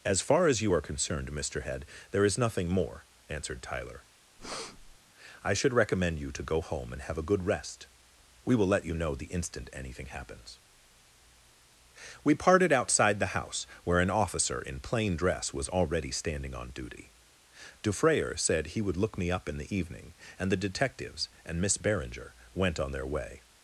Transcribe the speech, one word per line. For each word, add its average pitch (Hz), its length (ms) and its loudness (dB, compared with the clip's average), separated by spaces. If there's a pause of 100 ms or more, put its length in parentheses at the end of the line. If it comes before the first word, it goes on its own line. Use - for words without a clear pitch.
"As 95 180 2
far 170 260 4
as 113 160 4
you 101 100 4
are 82 100 4
concerned, 69 520 -4
Mister 73 300 -4
Head, 67 220 -6 (280)
there 101 120 4
is 101 140 4
nothing 110 300 0
more," 87 380 0 (220)
answered - 360 -8
Tyler. 62 420 -10 (1300)
"I 92 120 0
should 127 200 4
recommend 92 460 4
you 69 140 -6
to - 100 -8
go 78 180 0
home 62 320 -6
and 69 100 -10
have 80 140 -6
a 80 120 -4
good 98 160 2
rest. - 420 -4 (580)
We 123 120 4
will 101 100 6
let 98 180 4
you 82 80 -4
know 80 220 -2
the 87 180 -8
instant 85 380 -6
anything 65 360 -12
happens." - 520 -14 (1700)
We 147 100 6
parted 180 380 6
outside 107 480 4
the 95 160 0
house, - 300 -6 (180)
where 90 160 4
an 92 100 4
officer 98 500 0
in 67 200 -8
plain 107 340 0
dress 80 380 0
was 69 160 -4
already 82 420 2
standing 67 440 -4
on 60 160 -10
duty. - 420 -12 (680)
Dufrayer 107 560 2
said 80 320 2
he 110 120 -2
would 95 160 0
look 107 200 -2
me 87 140 0
up 90 160 -2
in 73 120 -4
the 73 140 -6
evening, 85 400 -4 (240)
and 95 140 0
the 98 160 2
detectives - 600 -4 (160)
and 82 160 -4
Miss 98 160 2
Beringer 76 580 -4 (180)
went 87 280 0
on 69 100 -2
their 67 160 -4
way. 65 380 -6 (200)